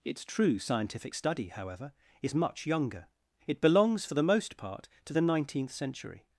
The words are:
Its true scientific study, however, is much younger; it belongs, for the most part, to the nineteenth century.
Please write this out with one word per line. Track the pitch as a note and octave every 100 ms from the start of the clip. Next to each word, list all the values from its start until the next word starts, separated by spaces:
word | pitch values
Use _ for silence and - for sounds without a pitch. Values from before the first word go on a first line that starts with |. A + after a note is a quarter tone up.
Its | C#3+ C3
true | - - G#3 G2+
scientific | - A#2 G#2+ A2+ -
study, | - D3+ D#3+ F#2
however, | - F#2+ F2+ C#3+ _ _ _
is | C3+
much | D3 D#3+ - C#3+
younger; | D#3+ C3 F#2+ - _ _ _ -
it | D3
belongs, | D#3+ F3+ A3 G#3+
for | -
the | C#3+
most | D#3+ G#3+ - -
part, | - G2 - _ -
to |
the | D3+
nineteenth | E3+ D#3+ C#3+ C#3+ C3
century. | - C3+ C3 - - _